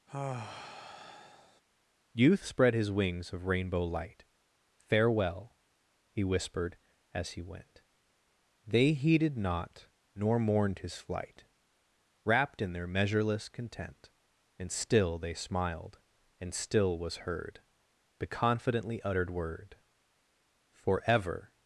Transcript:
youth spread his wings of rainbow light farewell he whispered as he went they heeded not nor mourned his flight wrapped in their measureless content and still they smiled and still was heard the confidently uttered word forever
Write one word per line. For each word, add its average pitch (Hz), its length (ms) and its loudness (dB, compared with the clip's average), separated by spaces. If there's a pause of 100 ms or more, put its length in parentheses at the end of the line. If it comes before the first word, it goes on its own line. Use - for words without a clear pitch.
(2250)
youth 143 300 6
spread 123 300 2
his 104 180 0
wings 90 400 0
of 90 140 -8
rainbow 92 400 0
light 82 400 -6 (520)
farewell 107 800 0 (540)
he 101 140 -2
whispered 90 500 -2 (380)
as 87 180 -6
he - 100 -10
went 90 420 -16 (840)
they 120 240 6
heeded 156 460 2
not 90 500 -4 (260)
nor 110 240 2
mourned 104 420 2
his - 180 -10
flight - 480 -10 (800)
wrapped 120 360 2
in 90 120 -2
their 87 120 -6
measureless 104 640 2
content - 600 -12 (500)
and 92 100 -6
still 87 500 2
they 85 140 -6
smiled 90 680 -4 (360)
and 90 160 -8
still 95 440 2
was 85 260 -8
heard - 380 -8 (560)
the 117 100 -4
confidently 117 760 -2
uttered 92 260 0
word 87 480 -8 (920)
forever - 840 0 (120)